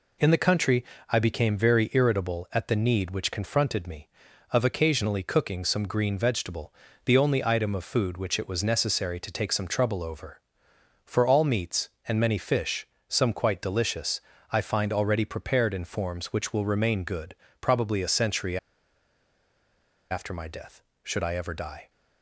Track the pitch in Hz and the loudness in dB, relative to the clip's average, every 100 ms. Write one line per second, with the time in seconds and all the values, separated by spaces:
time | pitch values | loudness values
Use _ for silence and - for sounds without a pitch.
0 | _ _ 151 160 - 180 - 123 - - | _ _ 4 4 4 4 4 2 0 -20
1 | - 117 110 - 113 101 113 117 110 135 | 0 2 2 2 0 4 4 4 4 2
2 | 123 98 90 87 90 98 - 107 113 113 | 2 2 -2 -6 -4 -4 0 0 2 2
3 | 87 95 - - 95 143 143 107 87 76 | 0 -4 -4 -6 -2 0 0 -2 -6 -12
4 | - _ - - _ 120 120 - 160 147 | -14 _ -20 -20 _ 2 2 2 2 2
5 | 107 101 92 160 - 90 87 107 98 107 | 0 -2 0 0 0 -6 -2 -2 -2 0
6 | 104 98 117 120 - 85 73 _ - _ | 0 0 0 0 -6 -8 -12 _ -20 _
7 | - 127 147 135 117 113 104 98 - 120 | 4 4 6 2 2 0 0 -2 -2 0
8 | 95 90 92 - - 90 104 113 110 - | 0 -2 -4 -4 -4 -2 0 0 0 -2
9 | 92 87 - - 107 - 92 - 123 98 | -2 -6 -8 -6 -4 -4 -4 -2 0 -2
10 | 82 78 87 - _ _ _ _ _ _ | -6 -8 -14 -18 _ _ _ _ _ _
11 | _ - 123 139 156 110 85 - - _ | _ 2 4 4 4 0 0 -4 -6 _
12 | - 110 113 104 - 110 82 - - _ | -2 0 2 0 0 0 0 -6 -10 _
13 | _ - 123 - 113 95 98 101 113 - | _ 0 0 2 0 0 -2 0 -2 -4
14 | 73 - _ _ _ 113 - 107 104 104 | -6 -6 _ _ _ -2 0 0 0 0
15 | 104 107 107 104 - 131 113 95 85 - | 2 0 0 -4 -2 0 2 -2 -6 -6
16 | 92 87 - 107 - 107 101 104 113 104 | -4 -6 -4 -4 -2 -2 0 2 2 0
17 | 87 87 78 - _ _ - 123 107 104 | -2 -6 -8 -18 _ _ 0 2 2 0
18 | 90 - 110 - 92 90 _ _ _ _ | 0 0 0 -2 -4 -6 _ _ _ _
19 | _ _ _ _ _ _ _ _ _ _ | _ _ _ _ _ _ _ _ _ _
20 | _ 92 - 87 82 78 - - _ _ | _ -6 -6 -10 -8 -12 -16 -20 _ _
21 | - 104 85 87 87 82 78 73 - _ | -6 -4 -2 -2 -6 -8 -8 -12 -20 _
22 | _ _ | _ _